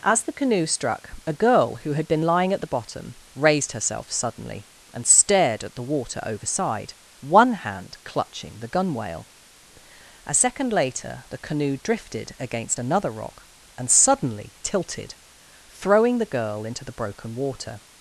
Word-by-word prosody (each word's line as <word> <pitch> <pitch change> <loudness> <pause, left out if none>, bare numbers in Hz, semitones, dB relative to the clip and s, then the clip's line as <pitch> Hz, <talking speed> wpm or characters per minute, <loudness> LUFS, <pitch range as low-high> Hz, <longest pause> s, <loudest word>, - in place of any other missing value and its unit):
As 225 +1 +4
the 325 - -7
canoe 235 - 0
struck, 160 - -3 0.2
a 160 - -2
girl 195 - +3
who 150 - -4
had 155 +1 -3
been 160 -1 0
lying 180 +3 +2
at - - -4
the - - -6
bottom, 120 -8 -8 0.2
raised 150 0 +3
herself 100 - -4
suddenly, - - -5 0.3
and 120 0 -11
stared 190 - +7
at - - -13
the 125 - -9
water 135 -1 -5
overside, 110 -2 -4 0.3
one 210 - +6
hand 105 - -9
clutching - - -7
the 115 +1 -12
gunwale. 115 - -4 1.0
A 145 - -8
second 250 - +3
later 110 - -3
the - - -12
canoe 145 -3 -3
drifted 205 - -5
against 120 -1 -4
another 175 +11 -1
rock 110 -4 -13 0.3
and 125 0 -10
suddenly 130 - +5
tilted, - - -5 0.5
throwing 225 +5 +2
the 225 - -1
girl 105 - -5
into 120 +5 -10
the 130 - -13
broken 115 0 -10
water. 135 -1 -7
140 Hz, 155 wpm, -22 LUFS, -, 1.0 s, stared